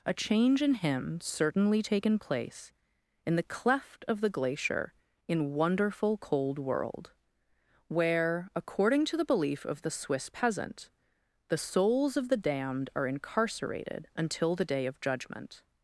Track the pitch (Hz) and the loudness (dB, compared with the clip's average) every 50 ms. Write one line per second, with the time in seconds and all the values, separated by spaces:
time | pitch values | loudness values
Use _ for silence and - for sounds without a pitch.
0 | _ - 185 - - - 214 214 233 254 269 269 294 285 269 220 - 151 135 127 | _ -4 -4 -4 0 2 4 4 6 4 4 4 4 2 2 2 2 0 0 0
1 | - 156 160 170 - - - - 160 151 - 196 202 208 214 220 214 - 214 196 | -2 -4 -6 -6 -6 -8 -2 0 0 2 4 2 4 4 2 2 2 0 0 2
2 | - - 214 208 - - 143 120 - - - - - - _ _ _ _ _ _ | 2 2 2 2 0 -2 -4 -4 -4 -6 -12 -16 -20 -20 _ _ _ _ _ _
3 | _ _ _ _ _ 160 170 170 165 _ - - - 240 262 277 - - - - | _ _ _ _ _ 0 0 0 0 _ -10 0 2 2 2 2 0 -10 -20 -12
4 | - - 226 208 214 208 190 139 131 127 143 - - - - - - - _ _ | -4 -4 -2 0 0 -2 0 0 -2 -2 -2 -2 -4 -2 -2 -2 -4 -6 _ _
5 | _ _ _ _ _ - 170 165 147 143 143 147 160 170 185 190 208 208 196 - | _ _ _ _ _ -2 0 0 0 0 0 0 2 2 4 2 2 0 0 0
6 | - 208 214 202 - - 151 139 135 135 139 147 135 135 123 - - - - - | 0 0 0 -2 -2 -2 0 0 0 0 -2 -2 -2 -2 -2 -2 -2 -4 -6 -10
7 | - - _ _ _ _ _ _ _ _ _ _ _ _ _ _ _ _ 156 170 | -14 -18 _ _ _ _ _ _ _ _ _ _ _ _ _ _ _ _ 0 0
8 | 165 165 165 165 165 165 170 175 180 196 _ 175 - - - - 196 220 269 285 | 2 2 2 2 2 2 0 -2 -6 -6 _ -8 -8 -4 0 2 4 4 4 4
9 | 311 - - 320 330 - 285 196 151 143 143 - - - 151 - - 165 - - | 2 0 0 -2 2 2 2 2 2 0 -2 -4 -4 -6 -6 -4 -4 -6 -6 -6
10 | - - 143 135 - - - - - 240 202 165 - - - - - - _ _ | -2 -2 -2 -2 -2 -8 -4 0 0 0 0 -2 -6 -8 -10 -14 -18 -20 _ _
11 | _ _ _ _ _ _ _ _ _ _ 165 151 - - - 190 190 208 240 262 | _ _ _ _ _ _ _ _ _ _ -2 -2 -2 0 2 4 4 4 4 4
12 | 285 285 254 294 254 247 269 214 - 147 143 135 135 135 131 131 135 - _ 147 | 2 2 0 -2 0 0 0 2 2 0 0 0 -2 -2 -2 -4 -4 -4 _ -2
13 | 139 127 135 143 - - - 220 226 220 - - - - - - - - - - | 0 0 -2 -4 -8 -2 0 0 0 0 -2 -6 -6 -6 -6 -6 -8 -8 -8 -10
14 | - _ _ - 165 156 - - 165 165 180 175 190 - 139 135 131 127 135 _ | -10 _ _ -4 -4 -4 0 0 0 0 2 0 0 -2 0 -2 -2 -4 -6 _
15 | - 139 131 127 - - - 113 - - - - _ _ _ _ | -4 -4 -4 -4 -6 -12 -12 -14 -14 -16 -18 -20 _ _ _ _